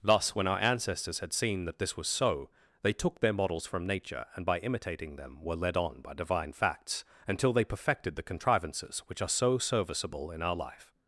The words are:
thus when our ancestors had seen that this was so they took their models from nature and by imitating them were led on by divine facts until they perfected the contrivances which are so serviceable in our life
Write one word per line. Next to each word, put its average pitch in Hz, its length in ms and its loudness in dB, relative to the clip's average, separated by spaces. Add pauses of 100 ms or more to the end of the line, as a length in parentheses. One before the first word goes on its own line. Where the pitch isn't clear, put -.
thus 104 320 6
when 95 120 4
our 95 120 2
ancestors 107 600 0
had 90 140 -6
seen 98 320 0
that 82 140 -6
this - 160 -2
was - 120 -6
so 107 420 0 (320)
they - 120 4
took - 260 -2
their 110 140 4
models 95 340 0
from 87 180 -2
nature 92 400 -4 (100)
and 92 100 -6
by 90 140 2
imitating 85 560 -4
them 69 260 -12
were 82 140 -2
led 87 220 0
on 87 240 0
by - 120 -12
divine 82 400 -2
facts - 500 -2 (240)
until 101 240 2
they 117 140 4
perfected 101 500 -2
the 82 80 -8
contrivances 87 840 0
which - 140 -10
are 95 80 -2
so 127 300 4
serviceable 82 720 -2
in 82 100 -6
our 87 140 2
life - 380 -8 (160)